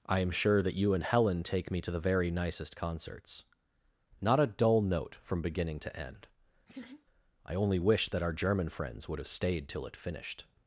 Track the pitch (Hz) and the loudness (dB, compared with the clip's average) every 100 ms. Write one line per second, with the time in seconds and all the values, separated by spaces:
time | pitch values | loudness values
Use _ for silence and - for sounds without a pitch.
0 | - 95 92 87 107 104 92 92 101 92 | 0 0 2 2 4 4 4 2 2 2
1 | 80 120 110 90 85 92 - 90 - 87 | 2 4 4 2 -2 -4 -2 -4 -2 -2
2 | 90 92 87 87 87 - - - 85 82 | 2 2 2 0 -2 -4 -8 -6 -6 -4
3 | - - - - - _ _ _ _ _ | -8 -12 -12 -12 -12 _ _ _ _ _
4 | _ - 98 135 135 - 117 113 98 85 | _ -4 2 4 2 4 6 6 4 0
5 | - - - 87 82 82 82 76 - - | -2 -12 -4 -2 0 -2 -2 -4 -8 -8
6 | 69 - - _ _ _ _ 269 247 277 | -10 -12 -20 _ _ _ _ -16 -16 -18
7 | _ _ _ _ - 92 101 95 90 107 | _ _ _ _ -6 0 2 4 4 2
8 | - 92 85 78 90 101 80 - 69 57 | 2 -2 -2 0 2 2 0 -4 -8 -8
9 | - 73 - - 90 87 71 82 65 - | -8 -6 -4 0 0 0 -4 -8 -8 -8
10 | 90 78 - - - _ | -8 -8 -10 -14 -16 _